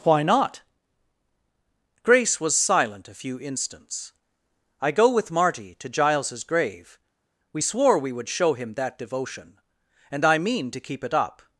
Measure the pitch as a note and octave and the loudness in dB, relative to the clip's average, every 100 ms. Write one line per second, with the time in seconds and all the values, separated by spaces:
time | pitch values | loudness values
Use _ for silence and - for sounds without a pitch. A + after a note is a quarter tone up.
0 | E3+ D3+ D#3 B3 - - _ _ _ _ | 4 4 4 2 2 -6 _ _ _ _
1 | _ _ _ _ _ _ _ _ _ _ | _ _ _ _ _ _ _ _ _ _
2 | - B3+ A#3 - D#3 - - F3+ A#2 G2+ | 4 4 4 -2 -2 0 2 2 0 -6
3 | F#2 G2+ C3+ B2+ C#3+ C3 - D#3 _ - | -18 -14 -10 -10 -8 -8 -8 -10 _ -12
4 | - _ _ _ _ _ _ _ C#3+ D3+ | -12 _ _ _ _ _ _ _ -2 4
5 | A#3+ A#3 G3+ E3 F3+ C3 F#2+ F2 C3 B2 | 4 4 -2 0 0 -2 -16 -14 -8 0
6 | D3 D3 B2+ A#2+ - E3 B2+ - - - | 2 2 -4 -10 -4 -2 -2 -6 -20 -20
7 | _ _ _ _ _ D#3 - A3 C#4 F#3 | _ _ _ _ _ -6 -4 2 4 4
8 | C3+ A#2+ A2+ - E3+ B2 A#2 G#2 C3 - | 0 -6 -8 0 0 0 -6 -6 -6 -8
9 | A2+ C3 B2+ - E2 _ _ _ _ _ | -8 -6 -8 -12 -18 _ _ _ _ _
10 | _ C#3+ D#3 D#3+ F#3+ B3 B2+ B2 - C#3 | _ 2 4 4 2 -2 -4 -8 -10 -8
11 | B2 D3+ F#2+ - _ | -2 0 -2 -6 _